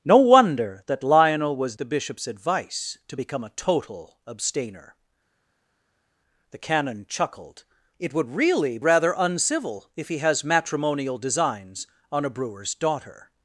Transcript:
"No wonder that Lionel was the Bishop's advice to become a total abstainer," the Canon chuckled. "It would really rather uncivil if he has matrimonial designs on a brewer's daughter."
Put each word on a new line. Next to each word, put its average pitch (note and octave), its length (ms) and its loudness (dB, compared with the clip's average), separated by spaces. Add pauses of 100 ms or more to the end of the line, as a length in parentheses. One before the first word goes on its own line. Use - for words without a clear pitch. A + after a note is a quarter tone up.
"No F3+ 140 8
wonder F3+ 680 6
that C3+ 160 -2
Lionel D3+ 520 4
was B2+ 220 -4
the C#3+ 60 -6
Bishop's C3 440 -6
advice B2 720 -6 (100)
to - 80 -12
become C3+ 280 -8
a A2 100 -16
total A2+ 720 -4
abstainer," A2+ 720 -8 (1500)
the - 80 -18
Canon C3+ 500 -2
chuckled. - 560 -6 (360)
"It F3 120 -6
would C3 220 -2
really G#3+ 460 0
rather E3 380 4
uncivil F3+ 680 -2 (100)
if D#3+ 120 -10
he D#3+ 100 -4
has C#3+ 260 0
matrimonial D3 720 -2
designs A#2 680 -4 (260)
on D3 140 -2
a C3+ 40 -4
brewer's G#2+ 440 -8
daughter." - 560 -6 (140)